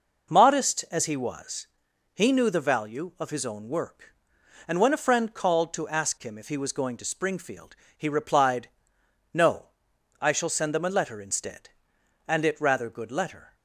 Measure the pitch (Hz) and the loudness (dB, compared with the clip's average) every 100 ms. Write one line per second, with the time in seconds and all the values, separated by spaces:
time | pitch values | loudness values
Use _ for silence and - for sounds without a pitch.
0 | _ _ _ 165 247 277 - - - 170 | _ _ _ 8 8 6 -2 -4 -4 -4
1 | 156 143 117 87 - - - _ _ _ | -2 -2 -4 -8 -12 -14 -14 _ _ _
2 | _ - 226 262 233 170 135 123 107 117 | _ 0 2 4 2 2 0 0 -2 -8
3 | 175 _ 156 151 127 104 110 160 131 _ | -10 _ -8 -6 -6 -8 -6 -6 -6 _
4 | - _ _ _ _ - - 170 240 294 | -20 _ _ _ _ -20 -6 2 2 2
5 | - 240 226 - 185 165 165 - 151 156 | 2 2 0 -2 2 2 0 -4 -4 -2
6 | 147 - 120 107 107 147 139 - 131 120 | -4 -6 -10 -14 -8 -6 -4 -4 -4 -6
7 | - - 190 185 - 90 - - _ _ | -10 -4 -4 -4 -10 -16 -18 -20 _ _
8 | 151 147 - 151 135 123 117 _ _ _ | -2 -2 2 4 4 2 -8 _ _ _
9 | _ _ _ 160 165 107 - _ _ _ | _ _ _ 4 4 2 -12 _ _ _
10 | _ _ 147 147 170 - 156 156 175 196 | _ _ 0 0 -2 -2 -2 -2 0 -2
11 | 143 107 98 - 101 - - _ _ _ | -2 -8 -8 -6 -6 -14 -20 _ _ _
12 | _ _ - 160 156 147 147 131 117 117 | _ _ -4 0 0 2 0 0 -2 -8
13 | 110 139 170 - - _ | -6 -4 -6 -8 -20 _